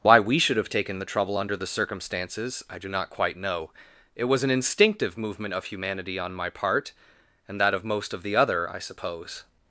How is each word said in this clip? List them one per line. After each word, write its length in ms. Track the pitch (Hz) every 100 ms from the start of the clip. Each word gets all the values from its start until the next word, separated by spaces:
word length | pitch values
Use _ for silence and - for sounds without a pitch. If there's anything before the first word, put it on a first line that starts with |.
Why 180 | 107 113
we 200 | 104 156
should 180 | - 110
have 120 | 101
taken 300 | 107 101 95
the 60 |
trouble 320 | 95 104 98 101
under 180 | 98
the 120 | 98 92
circumstances 960 | - 104 98 - 92 90 - 120 - -
I 100 | 90
do 100 | 95
not 200 | 95 85
quite 280 | - 87 85
know. 340 | 95 87 80 - - - _
It 100 | -
was 180 | 123 131
an 60 | 135
instinctive 680 | 131 127 - 214 208 107 87
movement 360 | 110 101 104
of 120 | 92
humanity 520 | - 98 95 95 92 92
on 160 | 90
my 160 | 92 87
part, 420 | - 98 120 - - - - _ _ -
and 140 | 98
that 120 | 101
of 120 | 95
most 280 | 107 104 -
of 100 | 95
the 120 | 101
other, 340 | 104 131 87 87
I 100 | 92
suppose. 640 | - - 92 85 87 - - _ _